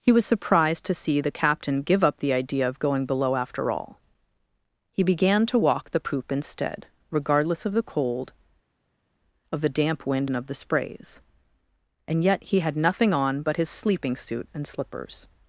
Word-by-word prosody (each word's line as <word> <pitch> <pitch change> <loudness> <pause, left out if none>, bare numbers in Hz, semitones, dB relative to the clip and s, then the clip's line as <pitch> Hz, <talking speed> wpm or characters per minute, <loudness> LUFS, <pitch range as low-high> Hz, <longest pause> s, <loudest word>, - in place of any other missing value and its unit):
He 245 - +7
was 235 -2 +6
surprised 165 -8 +3
to 185 -1 0
see 150 -3 +1
the 145 0 -1
captain 145 -3 0
give 185 +4 +3
up 150 - +4
the 140 -2 0
idea 130 +1 0
of 130 +3 -5
going 140 -2 0
below 130 0 0
after 125 -1 -3
all. - - -5 0.9
He 190 - +2
began 190 +4 +4
to 240 +1 +3
walk - - +2
the 165 - 0
poop 140 -4 -5
instead 140 +2 -4 0.2
regardless 150 +4 +1
of 210 - -2
the 230 +1 +1
cold, 130 -3 -3 1.2
of 160 - -3
the 150 -1 +1
damp 155 +1 -1
wind 135 0 0
and 130 -2 -2
of 125 +3 -7
the 140 - -5
sprays. - - -4 0.8
And 165 +1 0
yet 195 +1 +3
he 195 - +1
had 160 -4 -2
nothing 185 +8 +3
on 135 -3 +1
but 155 0 -1
his 165 -1 0
sleeping 165 - -1
suit 115 -2 -6
and 145 -2 -5
slippers. - - -8
150 Hz, 180 wpm, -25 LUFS, 135-175 Hz, 1.2 s, He